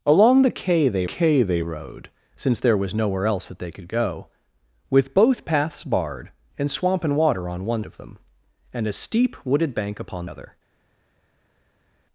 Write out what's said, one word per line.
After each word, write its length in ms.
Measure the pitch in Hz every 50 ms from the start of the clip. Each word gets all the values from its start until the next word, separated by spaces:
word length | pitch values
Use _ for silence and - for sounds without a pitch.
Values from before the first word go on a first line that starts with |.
| _
Along 380 | 143 156 180 214 240 262 269
the 100 | 262 262
quay 380 | - - - 185 175 165 151 123
they 160 | 98 95 90
quay 400 | 90 - - 170 160 151 139 113
they 180 | 90 87 85
rode, 500 | 82 85 82 76 76 65 57 57 - - _ _ _ _ _
since 240 | - - 135 120 -
there 180 | - 123 110 98
was 160 | 98 92 85
nowhere 320 | 107 110 104 95 95 98
else 220 | 110 107 92 - -
that 100 | 98 _
they 140 | 90 87
could 160 | 82 - 87 82
go, 400 | - 117 117 95 82 80 - _ _ _ _ _ _ _ _ _ _ _ _ _
with 240 | 131 135 131 - -
both 300 | 196 214 269 247 - -
paths 400 | - 160 147 147 165 - - -
barred, 460 | 131 120 95 82 76 71 64 62 - _ _ _ _ _
and 140 | - 143 143
swamp 320 | - - - 180 185 170 -
and 140 | 147 143
water 320 | 147 160 151 117 92 87 87
on 160 | 87 87 92
one 180 | 107 117 110 101
of 100 | 80 -
them, 220 | - - 58 - - _ _ _ _ _ _ _ _ _ _ -
and 120 | 120 110
a 60 | 107
steep, 440 | 101 - - - - 226 254 240 - - -
wooded 280 | 127 135 151 165 147 120
bank 240 | 107 101 104 104 -
upon 280 | 110 - 95 90 87
other. 280 | 80 76 71 - - _ _ _ _ _ _ _ _ _ _ _ _ _ _ _ _ _ _ _ _ _ _ _ _ _ _ _ _ _ _ _ _